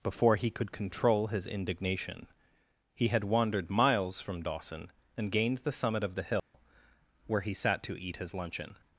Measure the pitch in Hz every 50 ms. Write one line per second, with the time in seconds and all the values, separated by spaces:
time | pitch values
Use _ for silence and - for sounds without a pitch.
0 | _ 98 - - 123 117 110 95 123 117 - - 98 101 - - 104 95 - -
1 | - 120 110 104 107 107 110 98 90 98 104 101 92 87 90 90 98 92 95 92
2 | - - - - - - - _ _ _ _ _ _ _ _ _ _ _ _ -
3 | 127 107 117 113 101 101 107 117 117 110 101 101 87 82 98 107 123 139 127 104
4 | 95 92 92 - - - 92 87 80 85 78 80 - - 80 80 85 - - _
5 | _ _ _ - 110 101 92 107 110 120 131 120 - 147 - - - 113 110 107
6 | 104 95 92 95 87 - 113 98 - _ - - _ _ _ - _ _ _ _
7 | _ _ _ _ _ - 113 101 87 104 98 - - 113 98 - - - - -
8 | 90 90 85 - 92 85 - 92 87 85 - - 78 - - - _ _ _